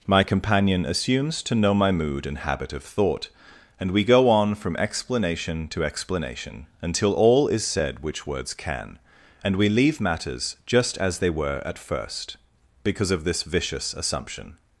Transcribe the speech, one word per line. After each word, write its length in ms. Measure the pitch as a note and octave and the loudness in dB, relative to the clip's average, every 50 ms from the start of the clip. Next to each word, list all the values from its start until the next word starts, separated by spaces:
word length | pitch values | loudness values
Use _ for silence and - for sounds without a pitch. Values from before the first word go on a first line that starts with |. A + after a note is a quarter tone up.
| _ | _
My 160 | - G2 G2 F#2+ | 4 4 4 6
companion 600 | - G2+ F#2+ - G#2+ G#2+ G2 G2+ G2 F#2 F2+ E2 | 4 2 0 2 2 2 4 4 4 2 2 0
assumes 580 | D2 F2+ - - - B2+ C3 C#3 D#3 D#3+ - - | -2 -2 -2 0 0 0 0 0 -2 -4 -6 -4
to 120 | - C3 | -2 0
know 180 | A2+ G#2 G2+ G2+ | 2 4 4 4
my 180 | G2+ G2 G2 | 4 4 2
mood 340 | F#2+ E2+ D#2 D2+ C#2 C#2 C#2 | 2 2 0 -2 -2 -4 -6
and 140 | C#2 C#2+ C#2+ | -6 -8 -6
habit 340 | - D2 C2+ C2 C2+ - - | -4 -4 -4 -4 -4 -8 -8
of 100 | C#2+ - | -12 -12
thought, 460 | - - - G2+ F2+ C#2 - - - _ _ - - - - - _ _ _ | -6 -2 0 2 2 0 -2 -6 -14 _ _ -20 -20 -20 -20 -20 _ _ _
and 120 | F#2+ F#2 | -4 0
we 120 | F2+ G#2 G2+ | 2 2 6
go 260 | A2+ B2 B2+ C3 B2 | 6 6 8 8 6
on 260 | A2 G#2+ G#2 G#2 G#2 | 6 6 4 2 -2
from 200 | G#2 - F#2+ D#2+ | -2 -4 -4 -2
explanation 920 | - G2 G#2+ - - - - B2+ A#2+ G2+ E2+ E2+ D#2+ - - D#2+ D#2+ D#2+ D#2 | -2 -2 -2 -4 -8 -6 -4 -2 -2 0 -2 -2 -4 -4 -6 -6 -6 -6 -6
to 140 | - F2+ D#2+ | -4 -4 -4
explanation 840 | D2 - - - - F#2 F2 D2+ B1 A#1 - - - G#1+ - - _ _ _ | -2 -4 -6 -6 -4 -4 -4 -4 -6 -8 -10 -12 -12 -14 -16 -18 _ _ _
until 320 | - E2+ E2+ - G#2 G2+ F#2+ | -6 -4 -2 2 2 2 4
all 340 | - G#2+ A#2 B2 C#3 D3 | 6 6 6 6 6 4
is 180 | A2+ B2 A2 - | 2 0 0 -2
said 360 | - - F#2 D#2 C2+ B1 - | -2 -2 0 -2 -2 -4 -6
which 260 | C#2+ D#2 D2 - - | -8 -8 -8 -6 -8
words 260 | D2 C#2+ C2 B1+ - - | -6 -6 -6 -6 -8 -10
can, 460 | - - - C#2 A#1+ G#1+ G1+ G1+ - _ _ _ - - _ _ _ - | -8 -6 -6 -6 -6 -8 -12 -16 -20 _ _ _ -20 -20 _ _ _ -2
and 120 | G2+ F#2+ | -2 2
we 140 | F#2 G#2 G#2 | 4 4 4
leave 320 | G#2 A#2+ C3+ D#3 D#3 - | 4 4 4 4 2 2
matters 540 | A2 F2+ E2 D#2 - D2+ B1+ B1 - - - _ _ | 0 0 0 -2 -4 -8 -6 -6 -6 -8 -8 _ _
just 320 | - - A#2+ B2 - - | 2 2 2 2 2 -2
as 220 | - F#2+ F#2 F2 - | -2 -2 -2 0 0
they 100 | F#2+ F2 | 0 0
were 320 | D#2+ D#2 D2+ C#2+ C#2 C2+ - | 0 0 -2 -2 -2 -4 -6
at 140 | E2+ E2+ - | -8 -10 -10
first, 580 | - - E2 C2 G#1+ - - - - - - _ _ _ _ _ _ _ _ _ _ | -6 -4 -4 -4 -4 -6 -10 -10 -10 -12 -14 _ _ _ _ _ _ _ _ _ _
because 280 | G#2 F#2+ - G#2 F2 | -2 0 0 0 0
of 120 | F#2+ E2+ D2+ | 0 0 0
this 200 | F2 E2 - - | -2 -2 -2 -4
vicious 500 | D#2 D#2+ F2 - - D#2 C2+ - - - | -2 -2 -2 -2 -2 -6 -6 -6 -8 -6
assumption. 640 | D2+ - - - C2+ - - - - G1+ - D#2 _ _ _ _ _ | -6 -4 -4 -4 -4 -6 -8 -14 -14 -14 -16 -20 _ _ _ _ _